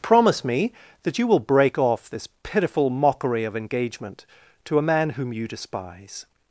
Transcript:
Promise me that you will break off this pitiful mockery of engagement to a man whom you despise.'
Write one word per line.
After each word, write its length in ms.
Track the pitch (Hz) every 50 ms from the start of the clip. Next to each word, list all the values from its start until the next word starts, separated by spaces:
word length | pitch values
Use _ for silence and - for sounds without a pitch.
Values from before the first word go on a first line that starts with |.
Promise 420 | - - 226 233 233 208 160 - -
me 300 | 127 120 135 196 247 _ - - - _ _ _
that 160 | 170 160 -
you 80 | 240
will 120 | 240 208 151
break 380 | 107 - 139 135 139 131 -
off 320 | - 135 120 113 - - -
this 180 | - 107 - - _ _ _
pitiful 460 | - - 214 180 156 - 160 143 131
mockery 540 | 127 135 147 143 131 _ - 131 120 113 110
of 120 | 110 101
engagement 720 | 113 110 104 - 123 123 117 - - 120 104 95 - - _ _ _ _ _ _ _ _
to 120 | - 156
a 40 | 147
man 300 | 147 160 160 156 160 156
whom 220 | - 139 135 123 117
you 140 | 113 113
despise.' 800 | 107 110 107 - _ - 101 92 90 87 92 101 98 - - - _ _ _ _ _